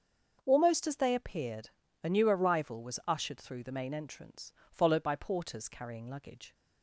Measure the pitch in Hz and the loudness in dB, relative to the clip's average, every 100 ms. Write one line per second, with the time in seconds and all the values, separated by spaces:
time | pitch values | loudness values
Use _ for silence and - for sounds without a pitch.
0 | _ _ _ _ - 277 339 330 320 277 | _ _ _ _ 4 6 6 4 -2 0
1 | 254 247 - 180 123 110 - _ _ _ | 0 0 -4 -6 -6 -8 -12 _ _ _
2 | 165 196 220 190 185 170 147 113 120 117 | 0 4 4 4 4 2 0 -10 -10 -8
3 | - 156 - 131 - 123 123 135 131 151 | -4 -2 -4 -10 -10 -10 -8 -6 -6 -6
4 | 151 - 107 - - _ _ - 170 160 | -10 -16 -18 -16 -18 _ _ 2 4 4
5 | 151 147 - 185 170 110 - - 120 113 | 0 -4 -2 -4 -4 -10 -12 -12 -12 -10
6 | 117 139 - 117 - _ _ _ | -10 -12 -14 -18 -20 _ _ _